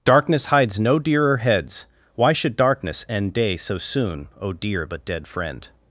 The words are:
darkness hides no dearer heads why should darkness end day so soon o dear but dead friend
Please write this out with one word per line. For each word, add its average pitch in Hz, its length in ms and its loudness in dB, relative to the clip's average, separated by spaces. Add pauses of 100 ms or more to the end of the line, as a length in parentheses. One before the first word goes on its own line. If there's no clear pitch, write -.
darkness 143 420 4
hides 117 340 2
no 120 180 4
dearer 147 400 2
heads 113 480 0 (300)
why 123 180 4
should 143 220 -2
darkness 127 520 0
end 101 260 -2
day 107 220 0
so 92 220 -6
soon 90 520 -4 (100)
o 98 120 -6
dear 92 360 -6
but 78 180 -12
dead 82 220 -6
friend 76 420 -8 (200)